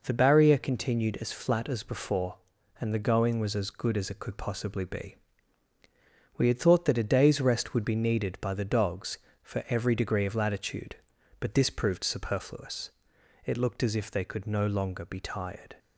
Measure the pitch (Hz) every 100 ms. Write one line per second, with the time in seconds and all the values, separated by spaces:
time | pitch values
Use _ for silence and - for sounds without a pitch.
0 | - 120 131 156 151 143 - 123 - 117
1 | 110 104 - - - 113 113 120 - -
2 | - 98 90 - _ _ _ - 110 110
3 | 107 113 117 117 104 104 98 - 120 107
4 | 95 104 - - - 107 101 98 90 -
5 | - - _ _ _ _ _ _ _ _
6 | _ _ _ - 123 123 170 170 - 120
7 | 110 131 147 147 127 117 - 120 107 110
8 | 113 113 101 - 98 98 101 123 95 87
9 | - - _ _ - 120 - 117 120 117
10 | 113 104 98 107 107 101 - 101 - -
11 | _ _ _ - - - 131 - 107 87
12 | - 101 - 95 - - - - - _
13 | _ _ _ _ - 120 123 - 117 107
14 | - 98 90 107 107 107 104 101 95 92
15 | 87 92 - 101 92 - - - _